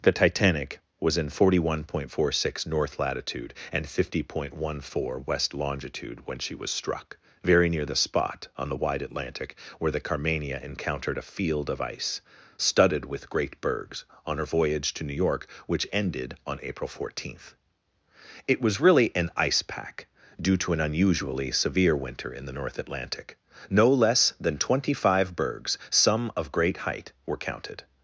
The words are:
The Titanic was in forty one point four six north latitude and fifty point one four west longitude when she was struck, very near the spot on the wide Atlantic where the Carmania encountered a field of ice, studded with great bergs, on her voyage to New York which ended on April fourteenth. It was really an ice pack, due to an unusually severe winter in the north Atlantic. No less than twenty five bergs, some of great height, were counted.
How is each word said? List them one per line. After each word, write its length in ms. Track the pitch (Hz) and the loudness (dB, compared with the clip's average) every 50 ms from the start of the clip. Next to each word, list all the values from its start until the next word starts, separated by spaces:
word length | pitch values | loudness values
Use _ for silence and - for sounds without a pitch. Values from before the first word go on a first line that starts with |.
| - | 4
The 80 | 107 | 4
Titanic 680 | 92 - 101 85 - - 104 95 82 73 69 69 - - _ _ _ _ | 6 6 4 4 4 4 4 4 4 2 -4 -6 -10 -16 _ _ _ _
was 160 | - 80 76 | 0 0 0
in 140 | 85 78 73 | 0 -2 -4
forty 340 | - - 101 95 92 87 80 | 2 4 4 6 6 4 4
one 200 | 82 78 78 76 | 2 0 -2 -4
point 260 | - - 78 69 65 | -6 -6 -6 -6 -6
four 220 | - - 78 71 | -2 0 0 0
six 340 | - - - 69 69 - - | 0 0 -2 -2 -4 -4 -6
north 320 | 80 78 78 73 71 - | -2 0 0 0 0 -2
latitude 560 | - 71 67 65 64 - - - 62 58 58 - - - - | -2 -2 -2 -2 -4 -6 -6 -8 -8 -10 -10 -12 -16 -12 -6
and 160 | - 78 - | -6 -6 -6
fifty 360 | 80 - - 87 - - 82 73 | -4 0 -2 -2 0 0 -4 -4
point 340 | - - 80 73 69 - | -2 -4 -4 -4 -4 -6
one 240 | 76 78 78 78 71 | -4 -4 -4 -4 -6
four 380 | 71 - - 76 67 64 64 67 | -8 -6 -4 -4 -2 -2 -4 -6
west 340 | 67 73 73 71 - - - | -4 -4 -2 -2 -2 -4 -2
longitude 720 | 71 71 71 71 69 - 69 - - - 57 58 55 - | -2 -2 -2 -2 -4 -6 -10 -12 -10 -10 -10 -12 -10 -8
when 140 | - 65 64 | -8 -8 -6
she 160 | - - 69 | -6 -8 -8
was 160 | 58 - - | -8 -6 -6
struck, 480 | - - - - - - - _ - _ _ _ _ _ - | -6 -4 -4 -4 -6 -6 -8 _ -20 _ _ _ _ _ 4
very 260 | 87 87 85 87 85 | 6 6 8 6 4
near 160 | 85 78 73 | 2 0 -2
the 100 | 69 69 | 0 0
spot 520 | - - - - - 60 - - - - - _ | 0 0 2 0 0 0 0 -4 -8 -14 -14 _
on 120 | - 69 73 | -6 -4 -4
the 60 | 69 | -2
wide 280 | - 78 73 71 69 | -2 0 -2 0 -2
Atlantic 560 | 67 64 62 69 67 64 - - 67 - - - - - - | -4 -6 -8 -8 -8 -8 -8 -10 -10 -10 -12 -18 -18 -18 -8
where 140 | - 82 78 | -2 -2 0
the 80 | 71 73 | 0 0
Carmania 640 | - - 80 71 71 80 80 78 73 69 67 67 67 | -2 -2 -2 0 0 0 0 0 -2 -4 -6 -8 -8
encountered 540 | 71 69 - - 87 76 69 - - 69 | -10 -10 -6 -4 -4 -4 -2 -4 -4 -4
a 100 | 65 - | -4 -8
field 420 | - - - 98 82 76 76 71 73 | -10 -6 -2 0 0 0 0 0 -2
of 120 | 69 67 | -4 -4
ice, 400 | 64 58 57 - - - - - _ _ - - - - _ - | -4 -6 -6 -6 -6 -6 -6 -8 _ _ -20 -20 -20 -20 _ -2
studded 480 | - - - - 95 95 90 87 - | -2 2 6 6 4 6 4 -2 -2
with 240 | 67 69 69 - - | -4 -8 -8 -8 -4
great 280 | - 80 73 69 - _ | -2 -2 -2 -2 -6 _
bergs, 460 | - 71 64 50 50 - - - - _ - - _ | -2 -2 -2 -2 -6 -10 -12 -14 -14 _ -20 -12 _
on 100 | 80 76 | -4 -2
her 80 | 73 78 | -2 -2
voyage 480 | - - 82 80 76 76 76 73 - - | 0 2 2 4 2 2 0 -2 -4 -4
to 100 | - 80 | -4 -6
New 140 | 71 69 | -4 -2
York 320 | 76 92 82 71 65 - - - - - - | 0 2 2 0 -2 -4 -14 -20 -18 -4 -2
which 180 | 104 95 - - | -2 -2 -2 -2
ended 420 | - 101 104 92 - - 64 64 - - _ | -2 -2 0 0 -2 -4 -6 -8 -10 -12 _
on 140 | 69 71 - | -8 -8 -8
April 260 | - 69 - - 73 67 | -8 -10 -8 -6 -8 -8
fourteenth. 680 | - - 65 52 _ - - - - - - - - _ _ _ _ _ _ _ _ _ _ _ _ - - - - - _ - | -6 -8 -8 -8 _ -10 -10 -10 -12 -14 -20 -20 -20 _ _ _ _ _ _ _ _ _ _ _ _ -20 -20 -20 -20 -10 _ 0
It 120 | 127 - | 0 4
was 200 | 120 110 98 92 | 4 0 2 6
really 340 | 147 185 175 139 117 - - | 8 8 8 8 6 4 2
an 160 | 90 85 80 - | 0 0 0 0
ice 260 | - 80 71 - - | 0 0 2 0 -2
pack, 460 | - - - - 53 - - - - _ _ _ - - - - | -2 -4 -10 -10 -12 -12 -14 -16 -20 _ _ _ -20 -20 -10 -2
due 160 | 80 90 95 | 2 2 2
to 160 | 87 - - | 2 2 0
an 80 | 85 80 | 0 0
unusually 720 | 78 78 76 80 95 98 85 - - 67 65 67 69 65 | 0 0 2 4 4 4 4 2 0 -4 -4 -4 -4 -2
severe 420 | - - - 78 65 95 92 85 76 | -2 -2 -2 0 2 4 4 4 4
winter 380 | 69 67 65 64 - - 62 | 2 -2 -6 -8 -8 -10 -10
in 140 | 62 65 67 | -10 -8 -10
the 60 | 67 | -8
north 280 | 65 71 67 64 - - | -8 -6 -6 -6 -6 -6
Atlantic. 580 | - - 71 67 62 - - - - - - _ _ _ _ - - - | -8 -6 -8 -8 -6 -8 -8 -10 -10 -18 -20 _ _ _ _ -20 -6 2
No 180 | 95 104 110 127 | 6 6 8 8
less 420 | 139 127 117 110 123 - - - - _ | 8 6 6 6 6 4 2 2 0 _
than 180 | - 85 76 73 | -2 -2 0 0
twenty 340 | - - 127 139 - - | 0 0 0 2 2 -2
five 440 | 139 - - 101 92 95 98 92 85 | -2 2 2 4 4 4 2 0 0
bergs, 420 | 80 76 64 55 53 - - - - - - | -2 -2 -2 -4 -6 -6 -6 -6 -6 -6 -2
some 440 | - - - 110 107 113 120 113 - | 0 4 4 4 4 2 0 -2 -4
of 160 | - 82 71 | -4 -6 -2
great 280 | - 85 82 90 87 - | 0 2 2 2 2 0
height, 340 | - 82 62 50 - - _ _ _ | -4 -4 -4 -6 -10 -14 _ _ _
were 100 | - 76 | -6 -6
counted. 480 | 73 - 67 55 - - - - - - _ _ _ | -4 -4 -6 -6 -6 -10 -12 -12 -14 -16 _ _ _